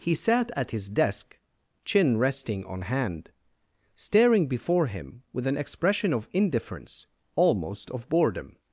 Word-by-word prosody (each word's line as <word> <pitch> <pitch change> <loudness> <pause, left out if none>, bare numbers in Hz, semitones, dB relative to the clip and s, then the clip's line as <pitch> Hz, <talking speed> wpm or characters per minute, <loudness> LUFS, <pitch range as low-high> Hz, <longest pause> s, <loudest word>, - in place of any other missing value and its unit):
He 170 0 +1
sat 235 +7 +2
at - - -3
his 100 -3 -4
desk, 105 0 -1 0.5
chin 155 - +3
resting 130 -6 -1
on 95 -1 -8
hand, 105 -7 -3 0.7
staring 215 -5 +5
before 160 +6 +1
him 95 - -10
with 125 - -4
an 135 +1 0
expression 185 +6 0
of 115 -2 -3
indifference, 180 - -2 0.3
almost 100 +1 +1
of 125 -1 -8
boredom. 165 +2 0
130 Hz, 140 wpm, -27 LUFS, 105-175 Hz, 0.7 s, staring